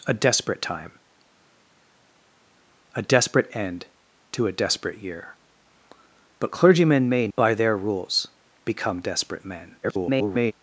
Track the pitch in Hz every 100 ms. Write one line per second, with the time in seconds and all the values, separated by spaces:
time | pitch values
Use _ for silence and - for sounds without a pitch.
0 | - 113 135 127 - 98 - 82 80 -
1 | _ _ _ _ _ _ _ _ _ _
2 | _ _ _ _ _ _ _ _ _ -
3 | 104 127 - 135 - 117 98 87 - _
4 | _ _ _ - 107 92 98 - 92 90
5 | 98 85 - - _ _ _ _ _ -
6 | _ _ _ _ - - 175 175 160 139
7 | 127 123 110 - 113 110 113 104 101 98
8 | - - - _ _ _ - 107 113 90
9 | 98 87 - 85 95 87 85 - - 98
10 | 90 135 104 98 120 -